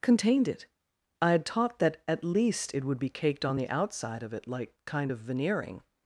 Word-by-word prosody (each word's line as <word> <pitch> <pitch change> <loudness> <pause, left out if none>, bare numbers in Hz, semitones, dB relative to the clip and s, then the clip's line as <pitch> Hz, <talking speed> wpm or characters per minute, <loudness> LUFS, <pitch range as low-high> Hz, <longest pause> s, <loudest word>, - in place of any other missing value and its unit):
Contained 245 +2 +6
it! - - -5 0.5
I 170 +1 +6
had 170 -2 +4
taught 235 +3 0
that 160 -2 +3
at 160 0 0
least 205 +5 +1
it 140 - -2
would 135 0 -1
be 135 +1 -2
caked 145 +1 -1
on 135 0 0
the 130 -2 -1
outside 120 - -3
of 110 0 -10
it 110 - -8
like 125 -2 -6
kind 145 -3 -2
of 130 -3 -4
veneering. 130 - -3
155 Hz, 210 wpm, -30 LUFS, 130-205 Hz, 0.5 s, Contained